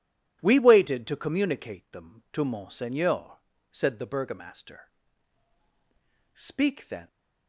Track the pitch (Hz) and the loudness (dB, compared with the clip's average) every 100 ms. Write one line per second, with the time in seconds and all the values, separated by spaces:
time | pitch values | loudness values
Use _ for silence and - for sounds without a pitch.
0 | _ _ _ _ 170 269 240 214 151 127 | _ _ _ _ 4 6 10 8 6 -4
1 | 117 147 156 170 196 139 123 95 _ 90 | -4 -6 -4 -2 -2 -4 -6 -14 _ -20
2 | 82 110 _ - 143 110 95 - 120 135 | -18 -20 _ -4 -4 -4 -8 -8 -6 -2
3 | 175 113 - - _ _ _ - 143 110 | 0 -2 -4 -20 _ _ _ -2 -2 -2
4 | 110 139 131 98 87 - - 87 - _ | -8 -6 -6 -10 -12 -14 -16 -20 -20 _
5 | _ _ _ _ _ _ _ _ _ _ | _ _ _ _ _ _ _ _ _ _
6 | _ _ _ - - - 285 285 - 90 | _ _ _ -6 -6 0 -2 -2 -14 -14
7 | 87 _ _ _ | -14 _ _ _